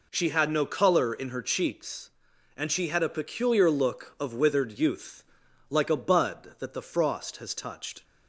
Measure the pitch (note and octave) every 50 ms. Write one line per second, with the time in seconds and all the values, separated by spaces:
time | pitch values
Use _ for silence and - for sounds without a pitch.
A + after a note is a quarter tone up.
0 | _ _ - - F3 D#3+ C#3+ E3 D3+ D3+ D#3 D#3 D3 - - - G3+ F#3+ F3+ D#3+
1 | C3 A#2 A2+ - C3+ B2+ B2+ B2+ A2 - - - F3+ C#3 G#2 _ - - - -
2 | - - _ _ _ _ _ _ _ _ _ - D3+ D#3 - F3+ F3+ D3 D#3+ E3+
3 | E3+ D3 - D#3 D3+ - - - A#3 B3 A#3 G#3+ F3+ E3 D3+ C#3 C3+ B2 - -
4 | - - - _ C#3+ B2+ A2+ A#2 D3 D3+ C#3 C#3+ C3+ A2+ G#2 G2+ D3+ D3 G2+ -
5 | - - - - _ _ _ _ _ _ _ _ _ _ C3+ D3+ D3 - D#3 C3+
6 | G#2+ - F#3 F3 C3 G#2 E2+ - - - - _ C3+ B2 - C3 - - - E3+
7 | D#3+ D3 A2+ - - - - - A#2 G2+ - - - A#2+ G#2+ - - - - -
8 | _ _ _ _ _